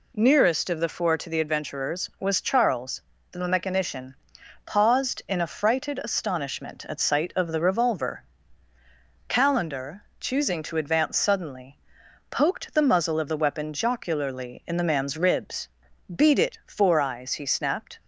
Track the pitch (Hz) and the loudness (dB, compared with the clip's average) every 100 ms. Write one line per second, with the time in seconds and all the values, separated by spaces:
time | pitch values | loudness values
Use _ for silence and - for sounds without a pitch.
0 | _ 208 233 294 196 160 - 160 160 - | _ 2 4 6 6 2 -2 -2 -2 0
1 | 170 160 170 160 151 151 151 139 135 160 | 0 0 0 -2 0 -2 -2 -6 -4 -4
2 | - _ 190 190 - 262 190 123 127 - | -8 _ -2 -2 0 2 4 2 -4 -12
3 | _ _ _ 180 180 180 185 185 185 131 | _ _ _ -6 -2 0 0 -2 -2 -6
4 | 131 - _ _ - - - 208 214 254 | -12 -16 _ _ -20 -20 -2 2 4 4
5 | 262 - - 185 165 - 208 262 - 262 | 0 -8 -4 -2 -2 0 0 0 -2 -6
6 | - - 208 175 139 - 135 - - 151 | -4 -4 -2 -2 -4 -6 -10 -12 -10 -4
7 | - 147 170 - 170 156 175 196 247 180 | 0 0 0 -2 0 2 2 2 0 0
8 | 127 - - _ _ - _ _ - - | -4 -6 -18 _ _ -20 _ _ -20 -20
9 | _ _ _ - 277 269 165 135 131 196 | _ _ _ 2 2 2 -2 -6 -8 -12
10 | _ _ - 269 269 165 156 160 147 160 | _ _ -4 -2 0 -2 -2 -4 0 0
11 | 156 - - 196 165 127 127 - _ - | 0 0 0 0 -2 -10 -16 -20 _ -20
12 | - _ _ - 311 - - 302 294 180 | -20 _ _ 2 2 2 -2 2 4 4
13 | 165 156 147 156 151 156 151 147 226 247 | 2 -2 0 2 0 0 -6 -2 -2 -2
14 | - 151 139 127 123 127 - 170 175 143 | -2 -2 -2 -4 -8 -10 -4 -2 2 0
15 | 139 147 180 147 107 - - _ _ - | -2 0 2 2 -2 -12 -12 _ _ -20
16 | - 170 311 233 147 - _ - 196 160 | -12 2 4 6 2 -2 _ 2 4 4
17 | 139 123 127 - 143 - 143 180 _ - | 2 -4 -8 -8 -4 -4 -2 -4 _ -20